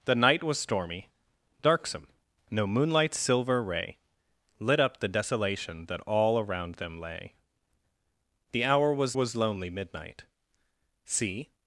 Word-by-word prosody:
The 130 Hz, -, +4 dB
night 125 Hz, +7 st, +6 dB
was 150 Hz, -3 st, -1 dB
stormy, 95 Hz, -, -4 dB, 0.5 s
darksome, -, -, +2 dB, 0.4 s
No 105 Hz, -1 st, 0 dB
moonlight's 155 Hz, +7 st, +2 dB
silver 125 Hz, -1 st, +2 dB
ray 85 Hz, -6 st, -5 dB, 0.6 s
Lit 135 Hz, +7 st, +3 dB
up 135 Hz, -2 st, +2 dB
the -, -, -1 dB
desolation 100 Hz, -6 st, -2 dB
That 90 Hz, 0 st, -6 dB
all 110 Hz, +2 st, +2 dB
around 90 Hz, -5 st, -4 dB
them 85 Hz, -1 st, -9 dB
lay. 85 Hz, -1 st, -11 dB, 1.2 s
The 120 Hz, -, +1 dB
hour 140 Hz, +2 st, +4 dB
was 135 Hz, -2 st, -1 dB
was 125 Hz, -3 st, -1 dB
lonely 105 Hz, -5 st, -1 dB
midnight, 95 Hz, -1 st, -10 dB, 0.8 s
See! 115 Hz, +6 st, -2 dB
110 Hz, 130 wpm, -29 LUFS, 95-135 Hz, 1.2 s, night